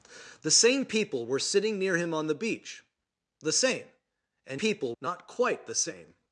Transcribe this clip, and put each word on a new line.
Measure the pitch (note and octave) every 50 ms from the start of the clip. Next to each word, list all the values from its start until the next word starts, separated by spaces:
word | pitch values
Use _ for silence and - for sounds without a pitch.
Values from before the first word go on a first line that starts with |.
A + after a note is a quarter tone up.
| _ - - - - - - _
The | - D#3
same | D#3 - A3 A#3 C4 C#4 B3+
people | - - A3 G3+ - - B2 A#2
were | A2+ C3+ C3
sitting | - - - G3+ G3 A3 G#3+
near | F#3+ F#3+ G3 F3+
him | E3+ F3 E3+ D#3+
on | D#3 D#3
the | D#3 D3+
beach | C#3 A3 A3+ D#3+ - - - - - _ _ _ _ _ _ _ _ _ _ _ _
the | C#3+ D#3
same, | D3+ - B3+ C4 G3+ B2 F#2+ - _ _ _ _ _ _ _ _ _ _ _
and | - C3+
people | C#3 G#3+ A3 G#3 - - A#2+ A#2 _
not | - D#3 F3+ - - -
quite | - - B3 A#3 F3 - -
the | - A2
same. | - - E3 F#2+ F2 D#2+ D#2+ - _ _ _